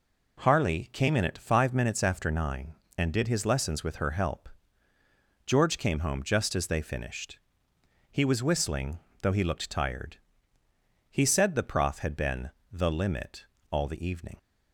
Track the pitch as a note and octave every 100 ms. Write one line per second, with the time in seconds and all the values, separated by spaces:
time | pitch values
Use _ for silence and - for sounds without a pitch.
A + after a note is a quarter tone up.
0 | _ _ _ - B2+ D3+ A#2+ E2 A#2+ -
1 | C3+ D3 E2+ - - A#2 B2+ B2+ A#2+ G#2
2 | G2 F2+ - D#2+ D2+ C2+ D2+ D#2 _ -
3 | E2+ F#2 A#2+ A2+ G#2 C3 - D#2 E2 -
4 | D2 E2 F2 - - - _ _ _ _
5 | _ _ _ _ - C3 E3 - G#2 D2+
6 | D#2+ C#2 C2+ G#2 - F#2+ - D#2+ - B1+
7 | A#1+ - - - _ _ _ _ _ _
8 | _ - C#3 B2 C3+ E3+ - C#2+ C2+ E2
9 | _ _ G2 G2 F2 - - - C#2 B1+
10 | C2+ - _ _ _ _ _ _ _ _
11 | _ - C3+ - G3 C3+ F2+ - C#2+ -
12 | E2 D2+ C#2+ B1+ B1+ _ _ E2+ F2 D#2+
13 | G2 C#2+ - - - _ _ D2 C#2+ D#2
14 | F2 E2+ E2 - _ _ _